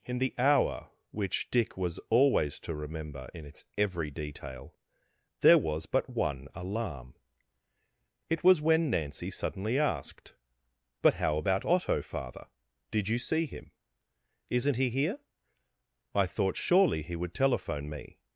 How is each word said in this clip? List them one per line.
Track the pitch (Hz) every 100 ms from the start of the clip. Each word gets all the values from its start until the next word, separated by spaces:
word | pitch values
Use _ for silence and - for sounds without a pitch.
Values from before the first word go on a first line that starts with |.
In | - 123
the | 131 -
hour, | 135 143 80 64 - _ _
which | 107 98 - -
Dick | 120 110 -
was | 90 80 -
always | 117 139 101 76 -
to | -
remember | 76 73 80 78 69 64
in | 85
its | 73 - - -
every | 104 87 78
detail, | 71 76 - 69 65 67 _ _ _ _ _ _ _
there | 151 170
was | 80 78
but | - 127 -
one | 117 82 67 69
alarm. | 87 92 107 104 67 64 - _ _ _ _ _ _ _ _ _ _ _
It | 160
was | 180 175
when | 151 160 165
Nancy | 90 71 - 90
suddenly | - 82 85 104 131
asked: | 147 73 - - - _ _ _ _ _ _ _
"But | 156
how | 85 85 78
about | 80 95
Otto, | - 180 - 80
Father. | - 78 64 - - _ _ _ _
Did | 110 95
you | 120
see | - 160 165
him? | 67 - _ _ _ _ _ _ _ _
Isn't | 123 131 120
he | 131
here? | 123 151 269 _ _ _ _ _ _ _ _ _
I | 101 95
thought | - 95 -
surely | - 180 185 80
he | 78
would | 85 87
telephone | - 135 120 - 73 73
me." | 73 50 - _